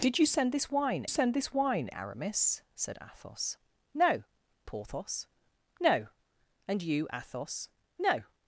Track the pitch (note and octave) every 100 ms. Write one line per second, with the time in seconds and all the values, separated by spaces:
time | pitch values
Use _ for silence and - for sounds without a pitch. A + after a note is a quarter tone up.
0 | B3+ B3 D4+ - B3+ C#4 - C#4+ C#4+ E3+
1 | G#2+ - B3 B3+ - C4+ C#4 G3+ B2 -
2 | G2 G#2 F3 G#3 - - _ - - -
3 | - - - - - - _ _ _ D4
4 | E4+ C3 - _ _ _ - G#2+ G#2 C#3+
5 | F#3+ - - _ _ _ _ _ F4 D3
6 | G#2+ _ _ _ _ _ - G3+ E3+ D3
7 | D#3 B2+ - B2+ D3 - - _ _ -
8 | F#4+ C#3+ - _